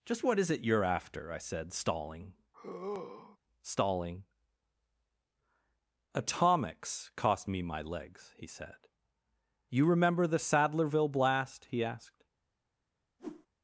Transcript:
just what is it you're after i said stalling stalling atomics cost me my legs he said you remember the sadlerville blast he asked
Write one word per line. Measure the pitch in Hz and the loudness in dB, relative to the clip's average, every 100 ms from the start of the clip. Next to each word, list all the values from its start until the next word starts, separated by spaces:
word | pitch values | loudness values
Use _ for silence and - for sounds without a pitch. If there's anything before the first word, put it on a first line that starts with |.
just | - 233 | -6 -2
what | 294 202 | 2 2
is | 180 | 2
it | 139 | 0
you're | 120 110 | 2 2
after | 92 87 - - 78 | 4 0 -2 -12 -8
i | 80 | -10
said | - 87 85 | -6 -8 -6
stalling | - - 82 76 80 95 - _ - - 180 190 202 160 104 - _ _ _ | -2 -2 -2 -6 -10 -14 -18 _ -18 -14 -10 -8 -8 -10 -16 -20 _ _ _
stalling | - - 101 90 85 90 - _ _ _ _ _ _ _ _ _ _ _ _ _ _ _ _ _ _ | -6 -2 0 0 -4 -10 -16 _ _ _ _ _ _ _ _ _ _ _ _ _ _ _ _ _ _
atomics | - - - 175 175 90 - - - - | -4 -4 2 4 4 0 -8 -10 -10 -12
cost | - 113 98 - | -2 2 2 0
me | 95 | -4
my | 87 78 | -4 -6
legs | 78 87 - - - - | -6 -8 -8 -18 -20 -18
he | - | -18
said | - - - _ _ _ _ _ _ _ _ _ | -14 -14 -14 _ _ _ _ _ _ _ _ _
you | 123 156 | 2 4
remember | 175 175 175 170 | 6 4 4 2
the | 160 | 2
sadlerville | - 151 151 156 156 151 151 | 2 4 4 2 2 2 2
blast | 139 131 135 131 - | 4 4 2 -2 -12
he | - 120 | -6 -2
asked | 113 117 - _ _ _ _ _ _ _ _ _ _ _ - - _ _ | -2 -4 -16 _ _ _ _ _ _ _ _ _ _ _ -14 -14 _ _